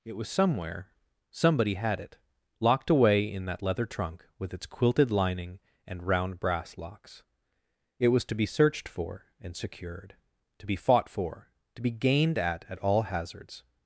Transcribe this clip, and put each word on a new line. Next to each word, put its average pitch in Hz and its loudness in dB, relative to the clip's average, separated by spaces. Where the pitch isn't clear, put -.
It 113 -10
was 107 -6
somewhere, 95 0
somebody 117 2
had 104 -2
it, - -16
locked 117 2
away 104 6
in 95 -6
that 90 -6
leather 98 -2
trunk 85 -6
with 92 -4
its 90 -10
quilted 123 2
lining 92 -2
and 90 -8
round 92 0
brass 87 -2
locks. - -16
It 123 4
was 120 4
to 117 -4
be 107 2
searched - 0
for 90 -8
and 92 -12
secured, 87 -12
to - -18
be 101 0
fought 117 4
for, - -8
to 117 -10
be 120 0
gained 135 0
at 87 -4
at - -10
all 101 2
hazards. 90 -8